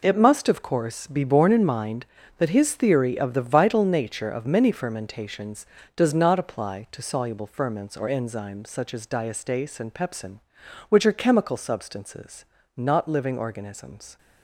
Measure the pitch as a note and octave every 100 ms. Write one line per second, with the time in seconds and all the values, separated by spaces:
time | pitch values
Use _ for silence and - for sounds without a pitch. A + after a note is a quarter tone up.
0 | F#3 G3 A#3 C#4+ - - - C3 A2+ -
1 | - C#3+ C3+ C#3+ F3 A#3 F#3 A2+ G#2+ A#2
2 | - _ - _ D#3+ A3 D4 - A#3 D3+
3 | C3 - C3 B2+ A#2+ D3 G#3 A3 G3 E3+
4 | A2 - A2 A#2 A#2 F#3 B3+ - A#2+ A2
5 | G#2+ - G#2 - G#2 G#2 - - - -
6 | E3 D#3 E3+ F#3 - - G2+ F#2+ A2 -
7 | - C3+ A#2+ G#2+ G#2 - C3 G#2+ G2+ -
8 | A2 C3+ A#2+ A2+ G2+ G2+ G#2+ - B2 A#2+
9 | - A#2+ A2+ A2 - B2+ D3 - A2 -
10 | F3+ - F#2 G2+ _ _ - - - G#3
11 | G#3+ G3+ B3 A#3 - B2 - G#2+ - G#2
12 | F#2+ - - - _ _ _ - B2+ D3
13 | - D3+ C3 B2 A2+ G2+ G2+ G2+ - G#2
14 | - - _ _